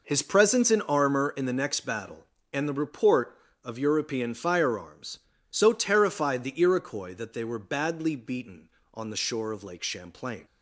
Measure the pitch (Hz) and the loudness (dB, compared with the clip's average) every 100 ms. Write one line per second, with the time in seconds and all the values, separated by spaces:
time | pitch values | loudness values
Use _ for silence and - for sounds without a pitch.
0 | - 143 - 190 208 254 233 214 185 147 | -2 -4 2 4 6 4 4 2 2 2
1 | 143 139 139 - 131 127 139 - - 110 | 4 2 0 -2 -4 -2 -4 -4 -4 -6
2 | 90 80 _ _ _ 139 147 139 147 - | -8 -16 _ _ _ -4 -4 -4 -6 4
3 | 214 151 120 - _ _ 127 117 143 151 | 6 6 2 -10 _ _ -12 -2 0 0
4 | 147 131 120 117 170 175 143 104 82 73 | 0 -4 -4 -4 0 2 2 0 -6 -18
5 | - - _ _ _ - 214 226 - 208 | -16 -16 _ _ _ 4 4 4 2 4
6 | 202 - 147 127 131 151 175 180 - 107 | 2 2 -2 -2 -4 2 4 2 -2 -10
7 | 90 92 110 120 113 117 95 143 156 165 | -10 -10 -10 -8 -6 -8 -6 -2 -2 -2
8 | 160 143 113 127 120 87 - _ _ - | -4 -4 -6 -8 -8 -20 -20 _ _ -10
9 | 110 104 - 117 110 107 98 90 - 98 | -8 -6 -4 -4 -6 -8 -10 -10 -10 -10
10 | 87 - 127 101 - _ | -14 -10 -10 -10 -14 _